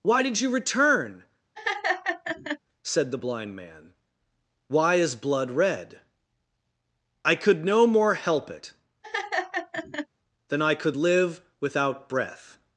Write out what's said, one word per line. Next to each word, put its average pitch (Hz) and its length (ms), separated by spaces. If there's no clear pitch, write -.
'Why 240 200
did 233 180
you 262 80
return? 233 720
said 135 280
the 131 60
blind 113 400
man. 82 380
'Why 160 280
is 165 200
blood 135 360
red? 131 500
I 165 120
could 170 280
no 220 240
more 214 280
help 160 360
it, - 220
than 147 140
I 156 120
could 151 220
live 175 480
without 139 480
breath. 117 500